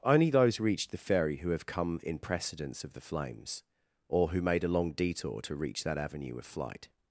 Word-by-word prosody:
Only 150 +6 +7
those 125 -7 +6
reached 110 -3 +1
the - - -9
ferry 75 -3 +3
who 85 +3 -4
have 85 -2 -1
come 85 -2 -2
in 80 -2 -4
precedence - - -4
of - - -12
the - - -13
flames, 75 -7 -6 0.4
or 90 -2 +4
who 90 +1 0
made 85 -1 +3
a 90 - +2
long 85 -2 +2
detour 90 0 -2
to 75 - -5
reach 75 0 -3
that 80 -1 -2
avenue 75 -4 -6
of - - -11
flight. - - -8
85 Hz, 210 wpm, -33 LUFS, 75-90 Hz, 0.4 s, Only